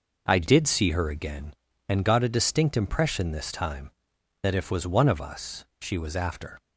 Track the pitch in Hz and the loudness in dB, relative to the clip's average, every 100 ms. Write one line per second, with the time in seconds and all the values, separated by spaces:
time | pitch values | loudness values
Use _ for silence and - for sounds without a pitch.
0 | _ _ - 95 80 143 151 - 92 80 | _ _ 2 2 6 4 4 2 2 2
1 | 78 76 76 71 73 - _ _ - 101 | -2 -4 -8 -8 -10 -14 _ _ -2 0
2 | 95 117 123 117 - - 156 123 98 - | 4 4 2 0 0 2 2 0 -2 0
3 | 160 - 85 76 - - 85 69 69 _ | 0 0 -4 -4 -8 -6 -6 -6 -12 _
4 | _ _ _ _ 98 92 - 92 87 95 | _ _ _ _ -2 -2 -2 -4 2 4
5 | 139 85 71 71 - - - _ - 90 | 4 2 -4 -12 -14 -16 -20 _ -6 -4
6 | 80 87 87 - - - _ | -4 -4 -4 -6 -14 -16 _